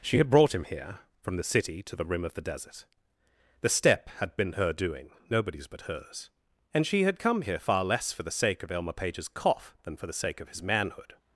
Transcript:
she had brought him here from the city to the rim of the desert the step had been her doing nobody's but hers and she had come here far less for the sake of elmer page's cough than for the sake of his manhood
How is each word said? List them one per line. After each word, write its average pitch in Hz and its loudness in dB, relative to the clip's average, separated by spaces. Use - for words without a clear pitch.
she - 2
had 151 4
brought 143 8
him 87 -2
here 76 -8
from 92 -4
the 87 -2
city 95 0
to - -10
the 82 -2
rim 87 -2
of 82 -6
the - -8
desert - -10
the - 2
step - 4
had - -4
been 95 0
her 90 2
doing 78 -4
nobody's 101 -2
but - -14
hers - -10
and 156 2
she 196 2
had 190 0
come 226 0
here 92 -2
far 95 2
less 98 0
for - -8
the 82 -6
sake - 0
of 92 -8
elmer 87 -2
page's 90 -6
cough - 0
than 80 -8
for - -8
the 85 -8
sake - -4
of 85 -12
his - -12
manhood 101 0